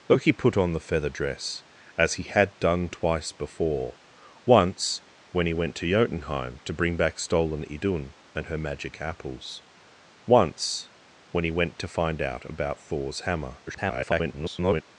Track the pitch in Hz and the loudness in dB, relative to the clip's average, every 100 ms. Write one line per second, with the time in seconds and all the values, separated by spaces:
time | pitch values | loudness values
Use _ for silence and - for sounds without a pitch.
0 | - 135 - 127 127 101 90 80 - 82 | -6 -2 -2 2 2 2 0 -2 -2 -2
1 | 73 - 69 65 - - - - - - | -2 -4 -6 -4 -10 -12 -16 -20 -10 2
2 | 82 - 90 107 98 - 87 87 87 - | 2 2 0 2 2 2 2 2 -2 -2
3 | 82 82 - - 73 - 82 71 64 - | 0 0 -4 -8 -10 -2 0 0 -4 -8
4 | - - - - - 117 90 - - - | -20 -20 -20 -6 6 8 8 0 -6 -6
5 | - - - 90 85 82 82 - 85 101 | -12 -20 -4 0 0 0 -2 -2 2 4
6 | - 80 71 71 64 64 - 78 85 85 | 2 0 -4 -4 -4 -8 -8 0 0 2
7 | 82 - - 85 82 76 73 76 98 87 | 0 0 0 2 2 -2 -6 -2 0 0
8 | 67 - - - 73 80 76 71 69 - | -4 -14 -8 -8 -4 -4 -4 -6 -8 -8
9 | 76 80 71 62 - - - - - - | -8 -6 -10 -10 -12 -16 -18 -20 -20 -20
10 | - - - 120 85 - - - - - | -20 -16 6 6 6 0 -6 -6 -10 -20
11 | - - - 87 82 82 85 - 92 - | -20 -20 -4 -2 0 2 0 -2 -6 -2
12 | 82 78 69 62 67 78 73 69 - 78 | 0 0 -4 -4 -10 -4 -4 -4 -4 -4
13 | 67 - - 85 67 65 - - 98 64 | -4 -4 -2 -2 -4 -10 -14 -6 -4 -4
14 | - 82 80 69 82 - 90 80 - | -2 0 0 -4 -8 0 2 2 -2